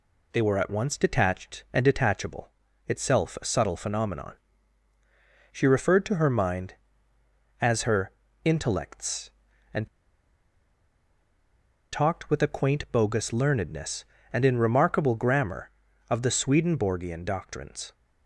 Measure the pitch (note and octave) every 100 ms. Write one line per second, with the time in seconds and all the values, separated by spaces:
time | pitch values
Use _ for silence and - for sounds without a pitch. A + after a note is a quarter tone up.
0 | _ _ _ A#2+ G#2+ G2 - G#2 C3+ -
1 | F#3 - F#2+ F#2 - - - - B2+ -
2 | A#2 F#2+ F2 - - _ _ _ - A#2
3 | - B2 E2+ - - C3 G#2 E2+ G#2+ G#2+
4 | A2 D#2 - - _ _ _ _ _ _
5 | _ _ _ _ _ - C#3 C3 - F#3
6 | - F3+ D#3 A#2+ F#2 F2+ F#2 - _ _
7 | _ _ _ _ _ _ B2 A2+ - G#2
8 | F#2+ _ _ _ D#3+ D#3+ C3+ F2+ C#2 -
9 | - - - _ _ _ _ G#2+ A2 _
10 | _ _ _ _ _ _ _ _ _ _
11 | _ _ _ _ _ _ _ _ _ -
12 | D3 E3+ - D3 D3 - C#3 D3 - A#2+
13 | G#2+ A2+ - A#2 C#3 C3+ D#2+ D2+ - -
14 | - _ _ A#2+ C3 B2 A2+ B2 E3+ -
15 | C#3+ A2+ B2 C#3 A2 B1+ - _ _ _
16 | _ A#2+ B2 - - D3 E3+ D#3+ G2+ F2+
17 | F2 E2 F2+ F#2+ - - C#2 - - _
18 | _ _